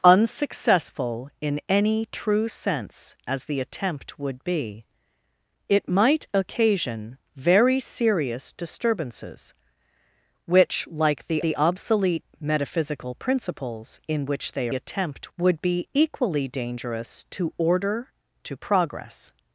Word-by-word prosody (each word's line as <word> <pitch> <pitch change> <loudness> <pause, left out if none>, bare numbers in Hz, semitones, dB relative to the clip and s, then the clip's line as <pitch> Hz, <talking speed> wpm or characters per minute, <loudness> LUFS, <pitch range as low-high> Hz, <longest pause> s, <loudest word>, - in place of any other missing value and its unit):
Unsuccessful 180 - +4
in 145 -1 -1
any 215 +3 +3
true 215 +1 +1
sense 165 - -3
as 135 0 -2
the 145 -2 -3
attempt 150 +3 -4
would 135 -2 -6
be, 115 - -3 0.8
it 200 0 +3
might 230 +12 +4
occasion 170 - +1 0.2
very 200 - +5
serious 175 - 0
disturbances, 170 - -3 0.9
which 185 +1 +5
like 155 -2 0
the 160 -1 0
the 160 -2 0
obsolete 180 +2 +2 0.2
metaphysical 150 -3 -2
principles 135 - -4
in 150 -3 -1
which 140 0 -2
they 125 -4 -2
attempt, 145 +4 -4
would 175 -2 +2
be 175 -1 -1
equally 250 - +2
dangerous 120 -2 -5
to 175 -4 -2
Order 200 +8 +1 0.3
to - - -5
Progress. - - -1
165 Hz, 105 wpm, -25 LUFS, 135-200 Hz, 0.9 s, very